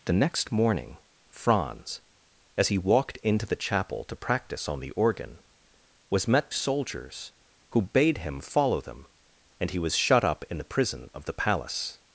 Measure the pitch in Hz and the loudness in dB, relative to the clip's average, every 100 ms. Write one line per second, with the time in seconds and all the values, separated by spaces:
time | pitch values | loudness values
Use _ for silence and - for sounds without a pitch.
0 | - 90 156 - - 110 113 90 57 - | 2 2 2 0 -2 2 2 2 -4 -16
1 | _ _ _ - - 107 69 53 - - | _ _ _ -2 2 4 2 -8 -12 -14
2 | _ _ _ _ _ - 101 101 92 120 | _ _ _ _ _ 0 2 2 4 4
3 | - - 110 107 - 90 - 98 - 55 | 2 -4 0 0 0 -4 0 -2 -2 -6
4 | - - - 127 - - - 71 67 - | -8 -10 -2 -2 -2 -8 -4 -6 -6 2
5 | 113 - - - _ _ _ _ _ _ | 2 2 -8 -14 _ _ _ _ _ _
6 | _ 98 113 131 - - - 143 127 - | _ 0 4 2 2 -4 -2 -2 -4 -8
7 | 64 - - _ _ _ _ 120 101 131 | -10 -14 -16 _ _ _ _ 0 2 4
8 | 160 147 - 135 - 151 135 82 64 60 | 4 2 -4 -6 -2 2 2 0 -2 -14
9 | - _ _ _ _ _ 90 90 82 - | -18 _ _ _ _ _ -4 0 0 0
10 | - 127 92 76 - 80 - - 123 62 | 4 4 4 -2 -4 -8 -4 -2 -2 -4
11 | 60 - - - 107 92 58 - - - | -12 -10 -10 -2 0 0 -2 -8 -8 -12
12 | _ | _